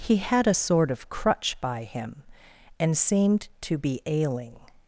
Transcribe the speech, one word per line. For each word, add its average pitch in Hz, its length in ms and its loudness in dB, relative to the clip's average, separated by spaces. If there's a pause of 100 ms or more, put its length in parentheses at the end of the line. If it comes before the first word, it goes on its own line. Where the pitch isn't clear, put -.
He 220 160 2
had 247 300 2
a 196 80 4
sort 165 400 2
of - 160 -10
crutch - 500 -2
by 123 240 -6
him, 117 400 -10 (560)
and 160 180 2
seemed 202 520 2 (140)
to 165 140 -2
be 139 300 -2
ailing. 131 540 -2 (260)